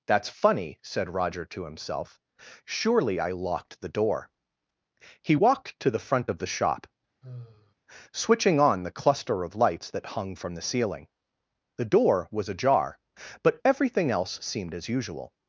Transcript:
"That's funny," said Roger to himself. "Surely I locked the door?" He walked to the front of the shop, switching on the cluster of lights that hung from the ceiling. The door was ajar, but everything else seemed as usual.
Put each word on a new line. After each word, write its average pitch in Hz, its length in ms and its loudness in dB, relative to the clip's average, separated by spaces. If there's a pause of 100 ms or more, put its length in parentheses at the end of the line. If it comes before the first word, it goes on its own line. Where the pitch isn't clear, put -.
"That's 104 220 2
funny," 127 520 0
said 87 320 -4
Roger 90 320 -2
to 90 200 -10
himself. 78 540 -10 (460)
"Surely 160 540 0
I 87 140 -2
locked 90 480 -6
the 90 80 -8
door?" 95 420 -2 (920)
He 156 140 4
walked 220 480 2
to 127 100 2
the 107 80 -2
front 123 320 0
of 92 80 -4
the - 80 -6
shop, - 400 -2 (1300)
switching 220 480 4
on 113 240 4
the 95 160 -8
cluster 123 440 2
of 85 120 -6
lights 107 360 2
that - 260 -8
hung 95 220 -6
from 87 180 -8
the 82 80 -10
ceiling. 92 460 -4 (680)
The 120 120 -4
door 113 440 4
was 104 180 -4
ajar, 98 520 0 (420)
but - 220 2
everything 240 480 2
else 92 320 -2
seemed 92 280 -6
as 87 160 -8
usual. 101 440 -6 (160)